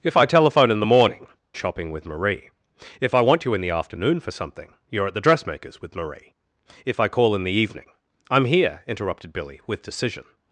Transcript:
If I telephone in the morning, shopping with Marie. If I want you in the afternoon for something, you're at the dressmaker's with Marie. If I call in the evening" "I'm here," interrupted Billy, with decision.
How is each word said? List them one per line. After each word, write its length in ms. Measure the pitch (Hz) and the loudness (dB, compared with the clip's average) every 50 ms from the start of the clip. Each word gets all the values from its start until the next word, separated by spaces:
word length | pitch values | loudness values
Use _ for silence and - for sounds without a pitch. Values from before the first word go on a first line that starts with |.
| - | -2
If 140 | 165 - | 2 4
I 80 | 147 - | 4 4
telephone 460 | - - 165 156 147 - 151 135 117 | 6 6 4 4 6 6 4 4 4
in 80 | 110 107 | 4 0
the 80 | 104 | 2
morning, 400 | 110 120 127 120 107 - - - _ _ _ _ _ | 4 6 6 6 4 2 -4 -20 _ _ _ _ _
shopping 380 | _ - - 92 - - 85 80 | _ -8 -8 -6 -6 -6 -10 -8
with 160 | 78 78 - | -10 -10 -10
Marie. 440 | 85 76 78 90 104 95 - - _ _ _ _ _ _ _ - - - _ | -10 -8 -4 -2 -2 -2 -4 -10 _ _ _ _ _ _ _ -20 -20 -8 _
If 120 | 135 123 | -4 0
I 100 | - 127 | 2 2
want 220 | 117 123 156 170 - | 4 4 2 2 2
you 100 | 131 110 | -4 -4
in 60 | 95 | -2
the 100 | 90 87 | -2 -2
afternoon 500 | 85 82 80 _ - 85 92 135 170 170 | -4 -4 -4 _ -8 -4 -2 -2 -2 -2
for 100 | - - | -4 -10
something, 380 | - - 87 71 _ - 73 _ _ _ _ _ | -10 -10 -12 -12 _ -18 -20 _ _ _ _ _
you're 200 | 117 104 98 98 | -6 -4 -4 -4
at 60 | 92 | -6
the 60 | - | 0
dressmaker's 640 | - 156 165 - - 90 76 71 - - - _ | 2 2 2 2 0 -10 -12 -12 -14 -18 -18 _
with 140 | - 85 _ | -20 -14 _
Marie. 360 | 90 85 76 71 - _ _ _ _ _ _ _ _ _ _ - - _ | -10 -10 -10 -10 -14 _ _ _ _ _ _ _ _ _ _ -20 -10 _
If 140 | 131 120 - | -6 -2 -2
I 80 | 110 98 | -2 0
call 260 | - 123 120 110 104 | 2 2 2 2 2
in 80 | 98 | 0
the 80 | 92 90 | -2 -2
evening" 360 | 95 107 110 104 - - - _ _ _ _ _ _ _ _ _ | 0 0 -2 -2 -4 -16 -20 _ _ _ _ _ _ _ _ _
"I'm 140 | 127 135 131 | 0 2 2
here," 400 | 120 156 185 170 90 73 - _ | 2 2 2 2 0 -4 -8 _
interrupted 460 | - 113 - 107 92 85 - - 85 | -10 -8 -6 -4 -6 -6 -6 -12 -10
Billy, 280 | - 90 76 71 69 - _ | -10 -10 -10 -10 -14 -16 _
with 160 | - 107 - | -8 -8 -8
decision. 400 | - - - - 131 120 - - - _ _ _ _ _ | -8 -14 -8 -6 -6 -6 -6 -8 -18 _ _ _ _ _